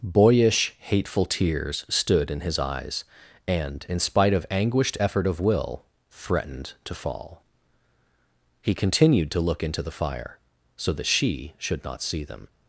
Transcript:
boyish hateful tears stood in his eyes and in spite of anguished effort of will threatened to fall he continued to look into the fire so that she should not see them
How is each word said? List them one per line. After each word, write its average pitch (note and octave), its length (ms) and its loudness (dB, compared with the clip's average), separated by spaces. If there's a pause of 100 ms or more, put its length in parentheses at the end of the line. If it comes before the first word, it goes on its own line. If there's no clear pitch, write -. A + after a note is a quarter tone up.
boyish A2 760 6
hateful - 460 0
tears D#2 640 -2
stood - 420 2
in D2 100 -4
his E2 160 -4
eyes C2+ 460 -6 (440)
and C#2+ 420 -4
in F2 100 -2
spite G2 340 4
of F2+ 160 0
anguished A#2 480 0
effort G2 280 0
of E2+ 140 -2
will D#2 440 -2 (260)
threatened - 640 -4 (100)
to - 100 -10
fall - 480 -10 (1200)
he G#2 120 0
continued G2 580 4
to F2+ 80 0
look E2 240 -2
into D#2 180 -4
the D#2 80 -6
fire C2+ 480 -6 (380)
so - 160 -2
that C#2+ 140 -4
she D2+ 520 -2
should - 260 -6
not B1+ 180 -10
see D#2 220 -6
them G#1 240 -14 (200)